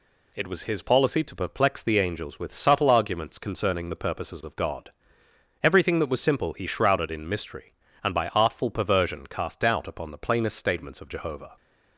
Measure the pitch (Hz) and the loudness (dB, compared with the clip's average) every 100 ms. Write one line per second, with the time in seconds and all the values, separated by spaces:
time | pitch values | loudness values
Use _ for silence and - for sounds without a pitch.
0 | _ _ _ - 95 90 - 101 - 127 | _ _ _ -4 -2 -2 -4 -6 2 4
1 | 135 - - - 90 - 135 - - 107 | 4 0 -2 -4 -6 2 0 2 2 2
2 | 90 82 76 - 85 - - 143 143 120 | 2 -2 -8 -8 -10 0 2 4 6 6
3 | 104 87 78 - 107 92 101 87 85 85 | 4 -4 -6 -8 -8 -2 -2 -2 -4 -4
4 | 92 82 90 82 78 - 82 65 - _ | -4 -4 -8 -10 -12 -4 -4 -4 -12 _
5 | _ _ _ _ _ _ 156 185 175 170 | _ _ _ _ _ _ 4 4 4 0
6 | 139 127 - 139 87 - 90 - 107 92 | 0 0 0 0 -2 -4 -8 2 4 4
7 | 80 78 78 104 - - _ _ _ _ | 0 -4 -4 -4 -6 -12 _ _ _ _
8 | 101 85 82 107 113 - 123 - 98 98 | -2 -2 0 4 2 2 -4 -2 2 2
9 | 87 76 69 - 82 - 113 104 - - | 2 -4 -10 -6 -6 0 0 0 -4 -10
10 | 80 73 - 117 113 - - 87 71 - | -12 -8 -2 0 0 -2 -2 -2 -6 -14
11 | - - 85 73 - - _ _ _ | -12 -8 -8 -10 -14 -20 _ _ _